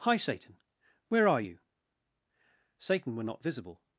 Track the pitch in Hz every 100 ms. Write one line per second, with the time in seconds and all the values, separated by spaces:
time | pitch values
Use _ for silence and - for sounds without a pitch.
0 | 240 226 - 98 - - _ _ _ _
1 | _ 226 208 135 98 85 _ _ _ _
2 | _ _ _ _ _ _ _ _ - 190
3 | 131 113 113 - 165 123 90 85 _